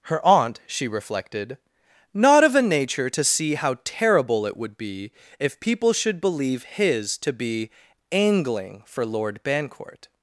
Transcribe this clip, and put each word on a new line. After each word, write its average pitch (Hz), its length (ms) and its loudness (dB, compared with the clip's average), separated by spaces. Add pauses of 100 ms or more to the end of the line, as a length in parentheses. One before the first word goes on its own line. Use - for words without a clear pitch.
Her 160 220 -4
aunt, 147 420 4
she - 200 -6
reflected, 104 680 -6 (560)
not 277 300 6
of 285 120 4
a 277 60 6
nature 143 480 0
to 147 160 -2
see 151 320 0
how 135 300 -2
terrible 127 600 2
it 104 120 -6
would 110 200 -10
be 101 340 -10 (280)
if 143 200 -4
people 226 340 0
should 214 260 -2
believe 139 440 -2
his 127 560 -2
to - 120 -4
be 113 380 -4 (420)
"angling" 127 760 0
for 123 200 -6
Lord 107 380 -4
Bancourt. - 680 -8 (140)